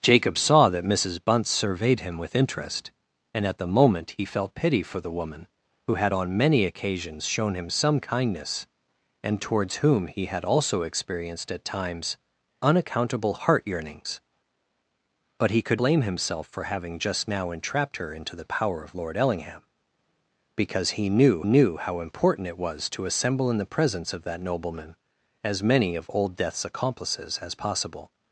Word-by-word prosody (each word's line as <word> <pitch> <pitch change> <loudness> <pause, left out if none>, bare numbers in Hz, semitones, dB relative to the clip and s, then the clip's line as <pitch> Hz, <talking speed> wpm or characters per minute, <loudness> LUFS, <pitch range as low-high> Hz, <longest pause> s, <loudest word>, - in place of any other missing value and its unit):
Jacob 120 0 +7
saw 150 +1 +8
that 90 -1 -2
Missus 95 -3 +1
Bunce 110 +2 +2
surveyed 110 +5 +2
him 90 -2 -8
with 85 +4 -9
interest; 130 +1 -1 0.5
and 105 -2 0
at 95 - -3
the 95 - -4
moment 100 -5 +4
he 100 - -2
felt 100 0 -4
pity - - +2
for - - -7
the - - -8
woman 85 0 -7 0.4
who - - +1
had 100 +1 +1
on 95 0 -1
many 140 -6 +5
occasions 85 -4 -5
shown 105 -3 0
him 90 -1 -7
some 150 +7 +3
kindness, 115 -13 -2 0.6
and 105 0 -2
towards 105 -4 -1
whom 140 - +3
he 95 +5 -5
had 90 -2 -5
also 145 - +2
experienced 85 0 -5
at - - -8
times 90 -4 -4 0.5
unaccountable 120 - +2
heart 165 -8 +2
yearnings; 80 -6 -6 1.2
but - - +2
he 115 0 +4
could 125 - 0
blame 145 +5 +4
himself 95 -7 -2
for - - -9
having 85 -5 -6
just 100 -1 0
now 95 -4 -3
entrapped 140 - -2
her 80 -4 -7
into 80 0 -9
the - - -13
power 90 -8 -2
of 70 - -19
Lord 85 -3 -7
Ellingham, 115 - -1 0.9
because - - 0
he 105 -2 -2
knew 130 +6 +6
knew 130 +3 +6
how 90 -2 -5
important 95 - 0
it 85 - -9
was 85 -2 -4
to - - -5
assemble 130 +1 +1
in 115 - +1
the 100 - -1
presence 100 - -1
of 90 -3 -9
that 85 -1 -6
nobleman 85 -3 -7 0.5
as 100 -3 -2
many 110 -6 +3
of 80 - -10
Old 100 -3 -1
Death's - - -2
accomplices - - -3
as - - -7
possible. - - -4
95 Hz, 170 wpm, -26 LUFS, 85-120 Hz, 1.2 s, saw